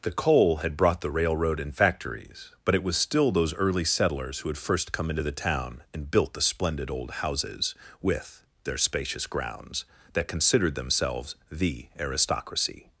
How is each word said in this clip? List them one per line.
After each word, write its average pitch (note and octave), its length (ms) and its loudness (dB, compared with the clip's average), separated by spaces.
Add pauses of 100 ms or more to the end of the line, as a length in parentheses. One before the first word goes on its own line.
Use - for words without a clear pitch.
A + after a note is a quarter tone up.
The G#2+ 80 -2
coal G#2 460 6
had D#2+ 200 -4
brought E2+ 240 4
the D2+ 100 -2
railroad D#2+ 480 0
and C#2+ 160 -8
factories, - 760 -2 (160)
but - 80 4
it F#2 80 2
was F#2 160 -2
still D3 340 2
those F2 220 2
early F#2 320 0
settlers C#2 540 0
who D#2+ 100 -4
had D2+ 80 -4
first - 340 -2
come D#2+ 200 -2
into D#2 100 -2
the D2 100 -2
town C2 520 -4 (100)
and C#2+ 160 -8
built F#2+ 240 2
the - 80 -6
splendid D2 480 0
old B1+ 220 -6
houses, A1 640 -4 (260)
with - 420 -2 (200)
their C#2 160 -4
spacious - 480 -2
grounds, - 580 -6 (280)
that E2 140 -2
considered F2 460 4
themselves B1+ 600 -2 (160)
the D2+ 380 -2 (100)
aristocracy. - 880 -2 (140)